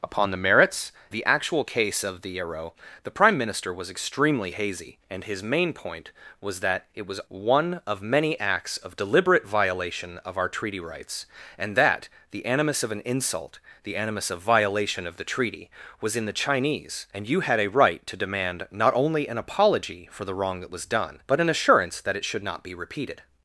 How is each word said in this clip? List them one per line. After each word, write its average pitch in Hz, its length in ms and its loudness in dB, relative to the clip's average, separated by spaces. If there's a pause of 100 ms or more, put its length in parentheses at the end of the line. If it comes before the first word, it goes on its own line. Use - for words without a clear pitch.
Upon 101 280 0
the 92 60 -2
merits 104 540 4 (220)
the 110 100 -6
actual 147 400 2
case 110 400 0
of 92 200 -6
the 92 160 -6
"Arrow" 82 360 -8 (300)
the 131 120 -10
Prime 208 200 8
Minister 107 360 -2
was 87 160 -6
extremely 123 600 2
hazy, 92 480 -6 (100)
and 95 140 -8
his 98 180 -6
main 147 320 0
point 82 380 -12 (300)
was 98 180 -6
that 92 340 0
it 104 140 -10
was 98 200 -8
one 139 580 2
of 104 160 -2
many 151 380 0
acts 98 380 -2
of - 180 -12
deliberate 165 500 4
violation 90 760 0
of 92 180 -8
our 92 120 0
treaty 98 300 -4
rights, - 480 -10 (320)
and 101 180 -2
that" 127 320 4 (220)
the - 140 -8
animus 139 400 0
of 110 80 -4
an 104 80 -6
insult, 123 580 -4 (240)
the 92 140 -6
animus 107 340 -2
of 87 100 -4
violation 104 640 2
of 85 120 -8
the - 80 -10
treaty 98 440 -4 (320)
was 107 140 -2
in 113 100 -2
the 104 80 -4
Chinese, 139 800 -2
and 104 160 -8
you 170 120 2
had 123 180 2
a 101 120 0
right 104 360 4
to - 80 -10
demand 95 560 -4
not 110 240 2
only 147 320 2
an 117 120 -4
apology 104 720 0
for 104 120 -10
the 95 100 -4
wrong 95 260 0
that 87 100 -12
was 87 160 -8
done, 87 400 -2
but 143 140 2
an 170 80 4
assurance 147 520 4
that 98 140 -2
it - 100 -4
should 101 200 -4
not 90 200 -6
be 90 120 -12
repeated." 87 480 -8 (220)